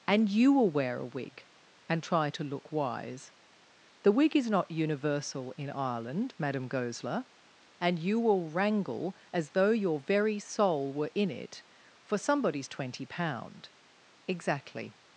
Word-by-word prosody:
"And 210 +3 +5
you 240 +7 +7
will 255 -7 +6
wear 140 -6 -1
a - - -6
wig 120 - -10 0.4
and 165 0 0
try 155 -1 +1
to 155 - -6
look 145 +1 -8
wise?" 135 -3 -4 0.7
"The 200 - +9
wig 300 +7 +4
is 270 -7 +4
not 180 -5 +1
universal 145 -4 -2
in 140 -2 -7
Ireland, 135 - -4
Madame 140 -4 -3
Goesler." 125 - -4 0.5
"And 175 -1 +2
you 200 +7 +1
will 200 -8 +3
wrangle, 190 0 0 0.2
as 165 -5 -2
though 190 +2 +5
your 190 -9 +1
very 205 +8 +2
soul 170 -10 +1
were 150 +1 -3
in 205 -1 +1
it, - - -11 0.4
for 210 - -1
somebody's 180 - +1
twenty 135 -1 -8
pound?" 170 -2 -6 0.6
"Exactly." 175 -6 -4
165 Hz, 145 wpm, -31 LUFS, 140-205 Hz, 0.7 s, The